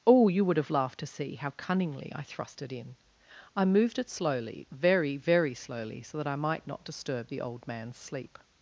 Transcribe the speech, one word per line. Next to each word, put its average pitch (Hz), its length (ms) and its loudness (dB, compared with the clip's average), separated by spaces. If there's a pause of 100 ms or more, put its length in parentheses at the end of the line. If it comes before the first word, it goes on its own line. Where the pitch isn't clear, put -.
Oh, 240 240 10
you 185 160 2
would 175 120 2
have 151 140 -2
laughed 135 300 0
to 151 40 -8
see - 300 -10
how 139 160 -8
cunningly 170 640 -4
I 151 80 -8
thrust - 400 -10
it 127 80 -10
in! 123 240 -12 (600)
I 196 100 4
moved 208 340 4
it 254 100 -6
slowly, 123 600 -4
very, 151 460 2
very 165 380 2
slowly, 117 480 -8
so - 140 -12
that 147 100 -4
I 139 100 -4
might 156 280 -2
not - 200 -10
disturb 127 460 -8
the 139 120 -6
old 123 240 -8
man's 117 320 -10
sleep. - 400 -12 (240)